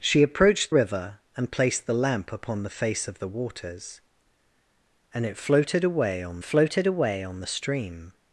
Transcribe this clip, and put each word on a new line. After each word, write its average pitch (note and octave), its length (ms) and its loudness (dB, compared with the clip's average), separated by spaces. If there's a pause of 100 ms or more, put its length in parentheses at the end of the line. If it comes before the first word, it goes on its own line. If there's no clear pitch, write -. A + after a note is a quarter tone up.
She D3 200 6
approached F#3+ 480 4
river G2+ 480 0 (180)
and B2 140 -2
placed - 340 0
the A#2+ 80 -2
lamp A#2+ 380 0
upon G#2+ 320 -6
the G2+ 80 -6
face - 380 -4
of G2 100 -12
the G2 80 -6
waters, G2 760 -10 (1120)
and A#2 140 -2
it G#2 100 -6
floated D3 460 2
away A#2+ 400 0
on F2 200 -8
floated D#3 440 2
away C3 380 0
on F#2 180 -8
the F2+ 60 -8
stream. F2+ 680 -6 (200)